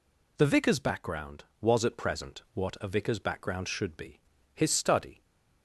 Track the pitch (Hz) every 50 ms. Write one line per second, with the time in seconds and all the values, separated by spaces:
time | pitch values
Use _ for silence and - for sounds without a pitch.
0 | _ _ _ _ _ _ _ - 151 143 247 294 - 262 202 123 - - - -
1 | - - 82 76 76 71 73 - - _ _ _ - 113 117 117 110 120 - -
2 | - 90 82 80 71 69 - - - _ _ 95 92 90 - - - 98 92 107
3 | - - 117 92 _ 90 80 - - - 92 92 92 - - - 107 90 82 -
4 | - 82 - _ _ _ _ _ _ _ _ - 160 156 - - - - 160 107
5 | - 65 - _ _ _ _ _ _ _ _ _